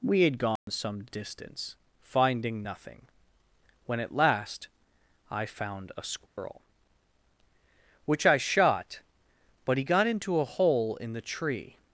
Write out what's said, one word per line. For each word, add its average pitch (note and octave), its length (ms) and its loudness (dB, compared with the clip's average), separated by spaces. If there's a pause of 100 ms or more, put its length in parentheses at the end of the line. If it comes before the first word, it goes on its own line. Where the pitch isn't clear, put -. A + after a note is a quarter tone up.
We F#3+ 180 4
had D3 180 4
gone A2 320 -2
some G#2 400 -6
distance, - 640 -12 (240)
finding A#2+ 640 0
nothing; - 400 -12 (840)
when A#2 140 -2
at A#2 160 -6
last, B2+ 520 2 (640)
I G#2+ 140 -4
found G2+ 540 -8
a - 60 -12
squirrel; - 580 -12 (1400)
which D3+ 200 2
I D3+ 120 8
shot, B2+ 640 2 (640)
but C3 100 2
he C3+ 80 -2
got F3+ 220 4
into G3 340 0
a C#3 60 2
hole B2 500 2
in A2+ 160 -8
the A2+ 100 -6
tree. - 580 -6 (140)